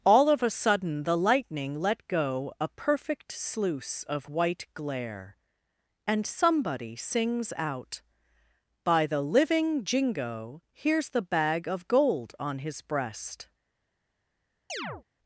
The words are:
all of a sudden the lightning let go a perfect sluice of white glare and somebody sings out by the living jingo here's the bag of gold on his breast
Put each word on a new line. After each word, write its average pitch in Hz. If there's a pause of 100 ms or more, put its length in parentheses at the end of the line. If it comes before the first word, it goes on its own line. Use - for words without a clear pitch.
all 247
of 294
a 240
sudden 185
the 170
lightning 160
let 196
go 139
a 156
perfect -
sluice -
of 147
white 170
glare 120 (720)
and 214
somebody 175
sings 233
out 143 (840)
by 165
the 147
living 302
jingo 143 (100)
here's 311
the 220
bag 160
of 180
gold 226
on 139
his 147
breast - (1800)